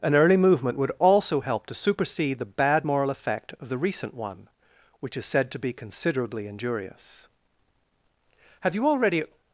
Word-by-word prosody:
An 150 -2 +3
early 165 +6 +7
movement 175 -10 +4
would 135 -1 0
also 185 -4 +5
help 115 -5 -4
to - - -10
supersede 165 -9 -1
the 125 - -5
bad 140 +10 +2
moral 140 -2 +1
effect 110 -5 -6
of - - -14
the 130 - -3
recent 185 -4 -3
one, 105 -6 -10 0.5
which - - -9
is - - -6
said 135 -2 0
to - - -8
be 130 -3 -4
considerably 120 - -4
injurious. 105 -1 -8 1.3
Have 185 0 -1
you 240 +8 0
already 215 - +3
140 Hz, 165 wpm, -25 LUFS, 120-180 Hz, 1.3 s, early